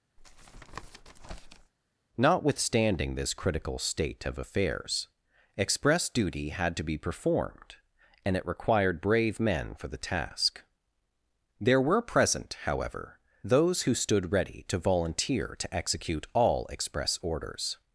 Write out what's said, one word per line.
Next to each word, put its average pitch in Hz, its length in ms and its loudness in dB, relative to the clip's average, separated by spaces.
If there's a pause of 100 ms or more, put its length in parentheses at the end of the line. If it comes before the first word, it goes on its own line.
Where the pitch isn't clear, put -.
(2250)
Notwithstanding 110 960 2
this 67 160 -2
critical 76 460 -2
state - 480 -4
of 67 120 -4
affairs, - 720 -4 (480)
express 143 540 2
duty 76 400 0
had 87 260 -2
to - 80 -4
be 78 140 -2
performed, - 760 -2 (500)
and 95 100 2
it - 100 -2
required 92 540 2
brave 110 400 2
men 73 340 0
for - 140 -10
the 71 100 -8
task. - 640 -4 (960)
There 123 220 6
were 175 220 4
present, - 640 0
however, 65 540 -4 (240)
those 160 420 4
who 127 100 4
stood 98 360 2
ready 90 380 0
to 98 100 0
volunteer 87 800 0
to - 140 -8
execute 85 640 -2
all 85 320 4
express - 560 -4
orders. - 560 -6 (160)